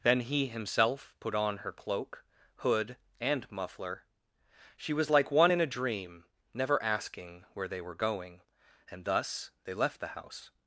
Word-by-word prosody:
Then 125 +1 +6
he 140 +3 +1
himself 115 +3 +1
put 115 - -3
on 105 -1 +1
her - - -6
cloak, - - -5 0.3
hood, 110 +3 +1 0.2
and 130 +1 0
muffler. 95 -2 -6 0.7
She 150 - -3
was 155 0 +1
like 145 -2 +7
one 165 +5 +8
in 175 -1 +4
a 165 - +5
dream, 105 - -4 0.3
never 130 +4 +2
asking 90 -5 -3
where 95 -1 -4
they 90 - -6
were 90 0 -9
going, 90 -3 -3 0.5
and 90 0 -12
thus - - 0
they - - -6
left - - 0
the - - -5
house. - - -11
110 Hz, 165 wpm, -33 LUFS, 95-135 Hz, 0.7 s, one